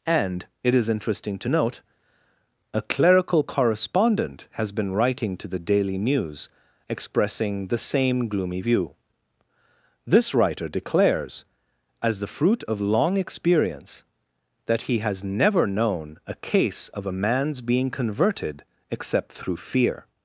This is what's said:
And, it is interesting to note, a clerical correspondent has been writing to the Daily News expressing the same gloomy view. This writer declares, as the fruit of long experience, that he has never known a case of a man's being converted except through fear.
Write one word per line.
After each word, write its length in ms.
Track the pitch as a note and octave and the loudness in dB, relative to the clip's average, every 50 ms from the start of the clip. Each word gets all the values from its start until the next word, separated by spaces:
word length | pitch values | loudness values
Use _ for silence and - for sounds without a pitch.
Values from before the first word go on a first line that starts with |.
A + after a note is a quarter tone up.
| _ | _
And, 400 | E3 E3+ D3 G#2 F#2 F2+ F2+ - _ _ _ - | 0 0 2 2 0 -2 -4 -8 _ _ _ 0
it 100 | B2 B2 | 2 4
is 160 | B2+ A2 A2 | 4 4 2
interesting 480 | A2 G#2+ - A#2 G#2 - - G#2+ G2 F#2+ | 0 0 0 -2 -4 -2 -4 -6 -6 -4
to 100 | - | -2
note, 340 | A2+ D3 E3 B2+ - - - _ _ _ _ _ _ _ _ _ _ _ _ _ _ _ _ _ _ | 0 0 2 0 0 -2 -8 _ _ _ _ _ _ _ _ _ _ _ _ _ _ _ _ _ _
a 100 | - A2+ | -4 -4
clerical 640 | - _ - - C#3+ F3+ F#3 F#3 F3+ - - D#3+ C3+ | -4 _ 0 2 4 6 6 4 4 4 2 2 2
correspondent 1040 | - - - B2+ A#2 A2 G#2 - - - F3+ A3 A#3+ A3 D3+ F#2 C#2+ C#2 - - _ | 2 0 2 2 2 2 0 -4 0 2 2 2 4 2 0 -2 -4 -6 -14 -18 _
has 200 | _ - A2 G#2 | _ -4 -4 -2
been 220 | G2+ A2 G2+ F#2+ F#2+ | 0 -2 -2 0 2
writing 420 | G2+ A#2 C3 B2+ - A#2+ G2+ F#2 | 2 2 2 0 -2 -2 -4 -4
to 100 | - - | -4 -6
the 120 | F2+ F#2+ F2 | -6 -6 -6
Daily 380 | E2 F2 G2+ G2+ G2 G2 F#2+ | 0 2 2 2 2 0 -2
News 520 | F#2+ G#2 B2 C#3+ C3 F2+ D#2 D2+ - - - _ _ _ _ _ _ _ | -2 0 0 0 0 -2 -2 -6 -10 -10 -12 _ _ _ _ _ _ _
expressing 800 | - A#2+ - - - - A#2+ G#2 G2+ - - A2+ G#2 G2+ G2 F#2+ | -8 -6 -6 -6 -2 0 0 0 0 0 -2 -2 -2 -2 -4 -2
the 100 | F#2 A#2+ | -2 -2
same 500 | A2+ - - - C3+ C3 C3 B2+ B2 B2 | -2 -2 0 0 2 2 2 2 0 -2
gloomy 340 | G#2+ G#2 G2 F#2 F2+ F2+ F#2 | 0 -2 -2 -2 -2 -4 -2
view. 360 | F#2+ A#2 A#2+ G#2 F2 D2 - _ _ _ _ _ _ _ _ _ _ _ _ _ _ _ _ _ _ _ _ _ _ | 2 2 2 2 2 -2 -6 _ _ _ _ _ _ _ _ _ _ _ _ _ _ _ _ _ _ _ _ _ _
This 280 | A#2 D3 A#3 A#3 - - | 4 4 4 4 4 2
writer 360 | B2 G#2 F2 D#2 - F2 D#2 | 2 4 2 2 -2 -6 -4
declares, 760 | D2+ F#2+ - - - F3 G3+ D#3+ G2+ D#2+ D2 C2 - - - _ _ _ _ _ _ _ _ _ _ _ | -4 -4 -4 0 2 2 4 4 2 0 -4 -6 -10 -16 -16 _ _ _ _ _ _ _ _ _ _ _
as 180 | - A#2 A2 G2 | -2 -2 0 -2
the 120 | G2+ F#2+ | -6 -8
fruit 320 | - - C#3+ F#3 A3+ A#3 - | -2 0 2 2 2 0 -2
of 160 | - A2+ G2+ | -6 -2 -2
long 380 | G2+ G2+ G#2+ A2+ C#3 F3 G3 | 0 2 2 2 2 2 0
experience, 840 | G3 F3+ - - - - E3+ F3 D#3+ A#2 F2+ D2+ C#2 F2 - - - _ _ _ _ _ _ _ _ _ _ _ _ _ | -2 -4 -4 -8 -2 2 2 4 4 2 0 -2 -8 -10 -12 -14 -14 _ _ _ _ _ _ _ _ _ _ _ _ _
that 140 | - A2+ A2+ | 0 0 0
he 180 | - - B2 G#2+ | 0 0 -2 0
has 240 | G#2+ A2 G2 F2+ G2+ | 0 -2 -4 -2 -4
never 420 | G2 G2 G#2+ C#3+ G#3 G3+ F#3+ B2 | -4 0 2 2 2 4 2 0
known 520 | G2+ G2 G2+ A#2 A2 F#2+ E2 D#2 D2+ D#2 - _ | 2 0 0 0 0 0 -2 -6 -10 -14 -16 _
a 60 | - F#2 | -10 -10
case 520 | _ - - - G3 D3 G2+ - - - - | _ -6 -2 0 2 2 0 -2 -4 -8 -6
of 160 | - G#2 G2 | -8 -6 -4
a 60 | G2 | -4
man's 500 | F#2 F#2 G2 G#2+ A#2+ C3 C#3 D3+ D3 B2+ | -2 0 0 0 0 0 0 -2 -4 -6
being 280 | A#2+ A#2 A#2+ B2+ C3 C3 | -2 0 0 2 0 -2
converted 760 | B2 - B2 A2 G#2 A2 E3 G#3+ G3 - - D#2 D2 - - _ _ _ _ _ | -2 -2 -4 -4 0 2 0 0 0 -2 -6 -6 -6 -8 -16 _ _ _ _ _
except 400 | A#2+ - - - - G2+ - _ | -8 -6 -4 -2 -2 -2 -2 _
through 240 | - - - - F2 | -18 -10 -4 -4 -4
fear. 500 | - - - - C3 B2 G2+ D2+ - - _ _ _ | -4 -6 -2 2 2 2 2 0 -2 -12 _ _ _